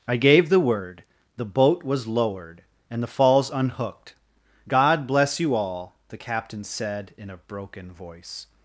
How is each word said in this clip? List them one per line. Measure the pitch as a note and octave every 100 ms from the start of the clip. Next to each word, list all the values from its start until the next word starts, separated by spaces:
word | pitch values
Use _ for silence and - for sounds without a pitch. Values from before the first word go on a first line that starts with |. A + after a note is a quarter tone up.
| -
I | B2
gave | C#3 D#3 D#3+
the | F#3
word, | C#3 G#2+ F#2 F2+ _ _ _ -
the |
boat | A2 A2+ C3 F3
was | C3 C#3 A2
lowered, | A2+ A2+ F#2+ E2 E2+ _ _ _
and | A#2
the | A#2+
falls | - C3 C3+ C3
unhooked. | C#3 C3 - A2+ - - _ _ _ _ _ -
"God | C3 C#3+ D#3+ B2+
bless | C#3 C#3+ -
you | E3 A#2
all!" | G2 F2+ F2+ _ _
the | A2
captain | - A2+ - G#2+
said | G2+ - A2 G#2 G2 -
in | G2+
a | F2+
broken | _ G2+ G2 G2+ F2+
voice. | E2+ F2 E2+ - - - _